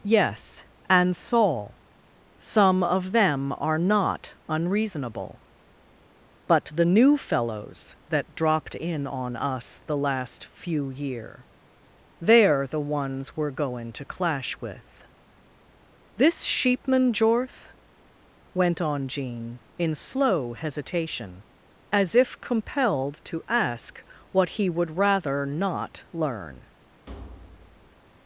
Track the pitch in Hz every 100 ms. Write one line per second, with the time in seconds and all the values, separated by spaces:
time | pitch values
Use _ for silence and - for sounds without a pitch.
0 | 202 214 135 101 - - - - - 185
1 | 180 180 - 233 202 120 104 - _ -
2 | _ _ _ _ - 220 196 185 175 185
3 | 185 226 185 139 139 - 156 156 180 214
4 | 147 78 - - - 156 170 202 214 151
5 | 127 104 95 - _ _ _ - _ _
6 | _ _ _ _ - 160 - 156 170 196
7 | 269 294 - 143 117 107 - - - -
8 | _ 151 - - 160 156 - 143 165 160
9 | 139 131 123 120 139 127 - - - 147
10 | 143 131 127 - - - 175 156 135 131
11 | 143 123 110 - - _ _ _ _ _
12 | _ _ 170 233 202 139 135 156 147 147
13 | 139 135 135 - 147 131 139 123 117 113
14 | 139 - 175 143 123 - 110 107 - -
15 | - _ _ _ _ _ _ _ _ _
16 | _ - 294 - - - 254 247 - 262
17 | 254 214 226 233 254 - - - _ _
18 | _ _ _ _ - 180 180 170 160 143
19 | 135 - 131 120 117 120 _ - 165 151
20 | - 262 269 175 120 117 160 147 - 175
21 | 160 - 101 90 - _ _ _ _ 202
22 | 190 233 254 - - 226 - 285 247 139
23 | 135 143 - 165 - 233 160 120 - -
24 | - - - 190 180 - 190 165 170 160
25 | 202 196 156 139 139 147 190 123 110 -
26 | - 170 151 110 80 64 - _ _ _
27 | - - - - - - - - - -
28 | - -